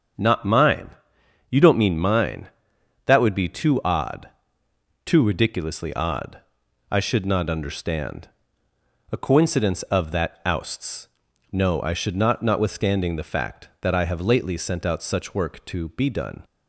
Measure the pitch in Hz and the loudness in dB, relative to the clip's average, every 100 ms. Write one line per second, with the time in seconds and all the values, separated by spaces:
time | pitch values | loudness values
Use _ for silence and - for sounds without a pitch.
0 | _ - 107 117 98 117 147 87 95 - | _ -2 0 2 2 4 4 0 -8 -20
1 | _ _ _ _ _ 143 165 113 104 80 | _ _ _ _ _ 6 6 6 2 2
2 | 92 113 80 50 90 _ _ _ _ _ | 2 2 0 -6 -14 _ _ _ _ _
3 | - 131 117 95 90 - 156 135 90 82 | 2 4 4 2 -4 0 0 0 0 -2
4 | 57 - - _ _ _ _ _ _ _ | -2 -10 -16 _ _ _ _ _ _ _
5 | - 165 110 90 113 - 80 - 80 - | 2 4 4 2 0 0 -6 -6 -6 -4
6 | 82 67 - - _ _ _ _ _ 101 | -2 -4 -8 -16 _ _ _ _ _ -2
7 | - 113 95 95 82 80 71 - - 80 | 0 -2 0 0 0 -2 -4 -8 -4 -4
8 | 60 50 - _ _ _ _ _ _ _ | -4 -10 -18 _ _ _ _ _ _ _
9 | _ - - 135 160 131 104 90 - 98 | _ -10 2 4 4 2 0 -2 0 -2
10 | 80 82 82 _ 90 82 - - - - | 0 -2 -4 _ -2 -2 -4 -12 -12 -14
11 | - _ _ _ _ 95 95 82 78 87 | -18 _ _ _ _ 0 0 0 -2 -4
12 | - 92 110 - 113 104 107 - 101 101 | -4 0 0 0 0 0 0 0 0 0
13 | 90 80 78 80 57 - - _ 92 90 | -2 -4 -4 -4 -6 -10 -20 _ -2 0
14 | 85 85 92 123 92 85 - 87 87 80 | -2 -2 0 0 0 -6 -4 -4 -2 -4
15 | - 92 - 101 80 - - 90 82 - | -4 -6 -4 -4 -4 -6 -10 -8 -6 -4
16 | 139 92 55 50 - _ | -4 -4 -8 -12 -20 _